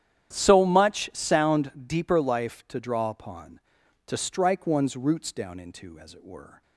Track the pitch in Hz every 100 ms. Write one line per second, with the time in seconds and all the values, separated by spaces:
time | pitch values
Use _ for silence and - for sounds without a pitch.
0 | _ _ _ - - 190 185 185 208 -
1 | - - - 160 151 151 139 143 123 160
2 | 170 175 131 120 117 - _ 131 120 117
3 | 110 107 - 85 76 - _ _ _ _
4 | - 123 - - 185 190 - 151 139 127
5 | 135 165 - - 95 90 87 - 92 80
6 | 78 80 95 80 - - _